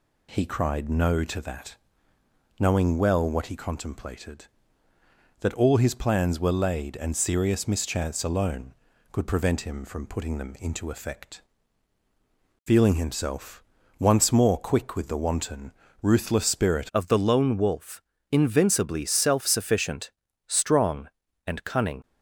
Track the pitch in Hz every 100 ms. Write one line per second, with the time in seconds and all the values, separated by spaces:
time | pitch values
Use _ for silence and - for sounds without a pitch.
0 | _ _ _ - 87 - 80 73 76 80
1 | 85 85 80 - 71 65 - - _ _
2 | _ _ _ _ _ _ 95 95 90 82
3 | 101 90 82 80 - 92 - 82 80 69
4 | 73 64 - 73 - _ _ _ _ _
5 | _ _ _ _ 104 - 127 135 123 -
6 | 120 104 87 80 87 92 95 82 71 -
7 | 80 80 - 90 95 98 - 104 - 90
8 | 80 - 82 90 98 65 65 _ _ _
9 | _ - 90 92 90 85 85 71 67 80
10 | 71 - 80 73 67 65 85 80 80 76
11 | 76 67 - - _ _ _ _ _ _
12 | _ _ _ _ _ _ - 117 110 82
13 | 80 - 71 69 - - _ _ _ _
14 | 98 107 - 120 120 87 - 135 - -
15 | 76 76 82 82 - 71 69 _ _ _
16 | 101 110 - 110 - - 98 78 - 107
17 | 90 110 101 127 139 107 104 80 - -
18 | _ _ _ 143 143 117 196 - - 80
19 | - - 147 139 - - - 107 - 73
20 | - _ _ _ _ - - 151 98 73
21 | 73 _ _ _ - 82 - 131 101 67
22 | - _